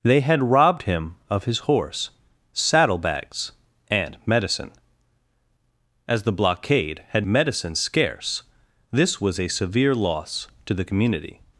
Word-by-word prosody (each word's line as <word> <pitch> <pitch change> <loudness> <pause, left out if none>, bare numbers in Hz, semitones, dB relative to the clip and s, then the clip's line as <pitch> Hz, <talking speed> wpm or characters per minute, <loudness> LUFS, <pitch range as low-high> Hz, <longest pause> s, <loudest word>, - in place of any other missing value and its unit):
They 130 +5 +6
had 155 0 +3
robbed 140 +8 +5
him 85 -3 -3
of 100 -1 -2
his 115 -2 0
horse, - - -1 0.4
saddlebags, - - +2 0.4
and - - 0
medicine. - - 0 1.4
As 115 -3 0
the 115 - +1
blockade 90 - 0
had - - 0
medicine 85 -2 +1
scarce, 80 - 0 0.5
this 170 +9 +2
was 100 -2 -1
a 90 -1 -2
severe 120 +10 +1
loss 100 -10 -3 0.2
to - - -2
the 95 - -3
community. 105 +5 -2
105 Hz, 125 wpm, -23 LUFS, 90-130 Hz, 1.4 s, They